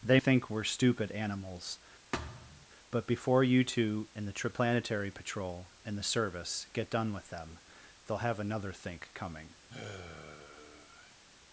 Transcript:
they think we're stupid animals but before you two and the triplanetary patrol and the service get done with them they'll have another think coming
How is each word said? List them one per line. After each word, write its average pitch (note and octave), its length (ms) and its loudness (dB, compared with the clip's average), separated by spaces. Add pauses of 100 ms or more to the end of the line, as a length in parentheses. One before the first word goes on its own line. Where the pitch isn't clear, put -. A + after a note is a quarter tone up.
they B2+ 160 8
think C3 340 6
we're G#2+ 140 0
stupid A#2+ 480 2
animals G2 640 -6 (1120)
but A#2 160 0
before B2+ 380 4
you B2+ 180 8
two G#2+ 540 0
and G#2 100 -4
the G2 60 -4
triplanetary A2+ 800 0
patrol F#2 580 -8 (140)
and G#2 120 -6
the G#2 60 -4
service F2+ 720 -2
get A2+ 180 -4
done A2+ 220 0
with F#2+ 160 -10
them E2 300 -12 (480)
they'll G#2+ 100 -2
have A2+ 220 -2
another G#2 340 -4
think - 400 -12
coming D#2+ 380 -10 (2000)